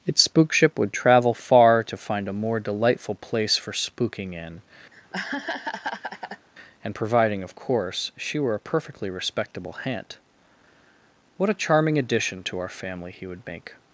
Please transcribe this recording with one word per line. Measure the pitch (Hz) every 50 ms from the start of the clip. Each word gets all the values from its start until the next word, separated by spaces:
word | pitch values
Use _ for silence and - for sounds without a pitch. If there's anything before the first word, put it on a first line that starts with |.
| _
Its | 170 151 - -
spookship | - _ 165 160 156 - - 160 151 _ -
would | 113 98
travel | - - - 127 123 123 120 120 117
far | - - - 131 123 117 117 117 113 110
to | - -
find | 98 - - 107 101 98
a | 101 98
more | 104 110 110 117 110
delightful | 104 104 104 104 113 120 - - - - 104
place | - - - - 113 107 104 -
for | - - -
spooking | - - - - _ - 123 110 - - 98 92 90
in, | 85 82 82 82 85 _ _ - - - - - - _ _ - 190 - - - 285 - - 302 269 - - - - - - - - - - - - - - 302 _ _ _ _ - - - _ _ -
and | - 98
providing, | - 113 107 120 117 113 107 104 98 92
of | 87 -
course, | - - - 131 113 92 92 - - - - _
she | - - - - 151
were | 143 123 107
a | 104
perfectly | _ - - 160 - - 131 - 110 98
respectable | 92 92 - - _ - 104 - - 95 90 87 - - -
hant | 131 123 98 - _ - _ _ _ _ _ _ _ _ _ _ _ _ _ _ _ _ _ _ _ _ _ _ _ _
what | - 185 208
a | 202
charming | - - - 160 156 156 160 156
addition | 147 131 113 120 110 - - - 92 90
to | - -
our | 90 90
family | 92 - - - 95 92 90 87 90 92
he | - 95
would | 92 90 90 -
make. | - 85 - _ - - - _ _